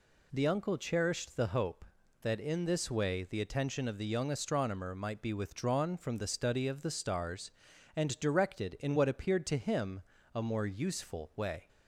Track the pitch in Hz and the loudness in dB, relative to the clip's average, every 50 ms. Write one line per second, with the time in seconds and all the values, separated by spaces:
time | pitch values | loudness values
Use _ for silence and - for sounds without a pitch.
0 | _ _ _ - _ _ 135 131 139 147 180 208 - 214 190 135 - - 170 170 | _ _ _ -20 _ _ 0 2 2 4 2 2 0 0 -2 -2 0 0 2 2
1 | 170 175 170 - - - - - 120 95 90 131 104 87 - _ - - _ - | 4 2 2 0 -4 -6 0 0 0 2 4 2 2 0 -2 _ -18 -20 _ -20
2 | _ - _ _ - 117 110 104 104 147 160 175 175 165 175 170 - - 123 110 | _ -20 _ _ 0 0 0 0 0 -2 -2 0 2 2 0 0 0 0 0 2
3 | 104 95 92 92 92 - - 107 104 - - 139 135 139 - - 131 120 104 101 | 2 2 2 0 -2 -2 -2 -2 -2 0 0 0 0 0 -2 -2 -2 -2 -2 -2
4 | 107 107 110 117 131 147 147 - - - 151 143 135 117 101 95 92 92 92 95 | -2 0 0 0 0 0 -2 -4 -2 0 0 0 2 0 -2 -4 -4 -6 -4 -4
5 | 101 107 107 - - 113 107 101 98 - - - - 120 127 139 151 170 180 170 | -4 -4 -4 -4 -4 -2 0 0 -2 -4 -4 -2 2 2 4 4 2 0 -2 -4
6 | - 135 117 107 104 - - - - 120 120 131 131 135 135 143 - 160 - - | -4 -4 -2 -2 -2 -4 -2 0 0 0 2 2 0 -2 -2 -2 -4 -4 -4 -2
7 | - 113 95 87 85 85 87 98 - - _ _ - - - - - - - 160 | -2 0 0 0 0 -2 -4 -8 -10 -14 _ _ -20 -20 -20 -20 -20 -8 -2 0
8 | 156 147 120 - - 151 143 180 196 - - - 104 90 - - - 139 143 147 | 0 0 0 0 0 4 4 4 4 2 0 -6 -6 -6 -4 -4 -2 2 4 4
9 | 139 135 127 - - 190 190 185 160 - 151 131 - 220 226 156 104 95 95 95 | 4 4 2 -2 0 2 2 2 2 0 -2 0 2 2 0 2 0 -2 -6 -8
10 | - - - - _ _ - 117 113 113 110 107 104 101 95 101 143 190 - - | -12 -16 -20 -20 _ _ -4 -2 0 0 2 2 0 0 -2 -2 -2 -2 -2 -4
11 | - - - 82 78 - _ - 104 98 80 82 - _ _ _ _ | -6 -6 -8 -8 -8 -8 _ -2 -2 -2 -2 -6 -10 _ _ _ _